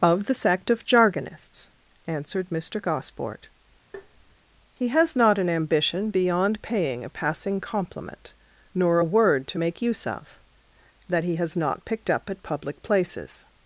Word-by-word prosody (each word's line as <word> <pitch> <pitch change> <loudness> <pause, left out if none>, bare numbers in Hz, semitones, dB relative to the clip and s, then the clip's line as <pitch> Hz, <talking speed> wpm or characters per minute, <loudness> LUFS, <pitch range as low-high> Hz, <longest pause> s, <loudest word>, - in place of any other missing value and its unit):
"Of 175 +3 +5
the 265 - +1
sect 185 -7 +1
of 235 -1 +1
JARGONISTS," 230 -5 +2 0.4
answered 170 +4 -4
Mister 160 +6 -4
Gosport; - - -5 1.3
"he 250 0 -2
has 320 -2 +4
not 215 -4 +6
an 180 -2 +1
ambition 165 +5 +1
beyond 185 +3 +1
paying 155 - -2
a - - -9
passing 185 +6 -2
compliment, 200 -3 -7 0.4
nor 175 -2 +3
a 170 -1 +3
word 180 -11 +4
to 175 - -4
make 170 +6 -2
use 235 -2 0
of - - -8 0.7
that 170 -1 +1
he 175 -1 -1
has 170 0 -3
not 160 -3 -1
picked 225 0 -5
up 200 - 0
at 195 0 -7
public 145 -3 -6
places. 185 -5 -2
185 Hz, 150 wpm, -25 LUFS, 165-215 Hz, 1.3 s, not